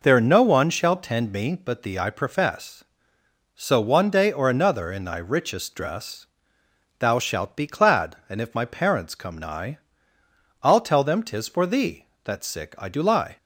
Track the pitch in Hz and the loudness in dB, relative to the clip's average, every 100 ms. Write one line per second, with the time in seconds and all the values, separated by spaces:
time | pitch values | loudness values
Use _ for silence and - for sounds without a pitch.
0 | 147 127 117 196 247 135 156 - 170 180 | 6 6 6 6 6 4 4 2 0 0
1 | - 117 113 101 117 180 - 120 - 92 | -2 -4 -2 -4 -4 -6 -6 -8 -6 -4
2 | 90 - 135 - 160 - - - _ _ | -4 -4 -4 0 -2 -4 -16 -20 _ _
3 | _ _ _ _ _ _ - 127 104 151 | _ _ _ _ _ _ 0 0 4 2
4 | 202 190 202 143 131 127 190 123 85 95 | 4 2 0 0 0 2 2 0 -6 -8
5 | 92 85 85 151 - 95 - - 80 90 | -8 -8 -4 -4 -4 -10 -10 -10 -8 -8
6 | - - _ _ _ _ _ _ _ _ | -12 -18 _ _ _ _ _ _ _ _
7 | 120 120 - 98 98 - 147 - 214 123 | 0 0 0 -4 -6 -6 -10 2 4 4
8 | 82 - _ 98 117 117 123 - 185 143 | -2 -10 _ -8 -6 -6 -6 -2 -2 -2
9 | 82 - - 80 80 78 101 151 _ _ | -4 -12 -12 -10 -10 -8 -10 -12 _ _
10 | _ _ _ _ _ _ 135 214 233 147 | _ _ _ _ _ _ 4 4 4 2
11 | 139 190 220 104 110 - 180 254 240 - | 2 -2 -4 -8 -6 -2 0 0 -2 -6
12 | _ _ - 98 - 82 76 - 98 139 | _ _ -8 -8 -8 -10 -12 -12 -8 -2
13 | 180 220 73 - | 0 0 -2 -12